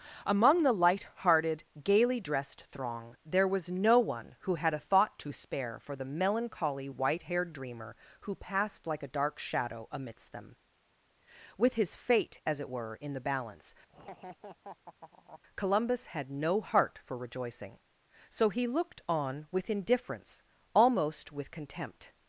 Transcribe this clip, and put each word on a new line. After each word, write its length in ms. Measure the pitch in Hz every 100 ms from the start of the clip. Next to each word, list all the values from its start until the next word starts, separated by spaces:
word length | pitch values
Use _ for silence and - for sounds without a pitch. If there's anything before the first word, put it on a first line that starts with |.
| - -
Among 380 | - 202 233 349
the 100 | 294
light 300 | 208 175 196 - -
hearted, 460 | 190 160 160 156 - 156
gaily 360 | 165 202 240 254
dressed 460 | 156 143 139 -
throng 500 | - 139 127 117 117 120
there 220 | 160 185 190
was 240 | 190 170
no 280 | 185 208 240
one 360 | 190 117 - 127
who 140 | -
had 180 | 165 165
a 60 | 151
thought 400 | - 190 214 -
to 120 | 147
spare 480 | 139 - 147 120 110
for 160 | -
the 100 | 135
melancholy, 840 | 131 151 190 220 233 - 156 139 139
white 360 | 127 131 170
haired 300 | - 175 175
dreamer 440 | 139 127 117 113 - - -
who 140 | -
passed 520 | 190 - 196 208 - 165
like 160 | 156
a 140 | 135 143
dark 220 | 147 -
shadow 500 | - 143 123 117 113
amidst 400 | 139 127 - -
them. 260 | 117 107 117 _ _ _ _ _ _ _ - - -
With 180 | 247
his 200 | 233 190
fate, 460 | - - 233 - - -
as 140 | 143
it 100 | 123
were, 280 | 123 113 110
in 180 | 143
the 60 | 135
balance, 540 | 131 135 117 82 - - _ - - 180 185 175 208 180 202 180 - _ 160 - - 156 _
Columbus 520 | - 190 202 233 247 -
had 220 | 165 135
no 320 | 139 156 202
heart 380 | 185 208 139 -
for 180 | - 123
rejoicing. 640 | 123 127 123 - 98 107 _ _ _ - -
So 200 | - 220
he 180 | 196 240
looked 340 | 269 349 - -
on 400 | 160 139 139 151
"with 180 | 185 -
indifference, 720 | 202 185 247 - 110 - - _ _ _
almost 580 | 196 247 233 156 - -
with 200 | 143 139
contempt." 640 | - 147 - 123 - - _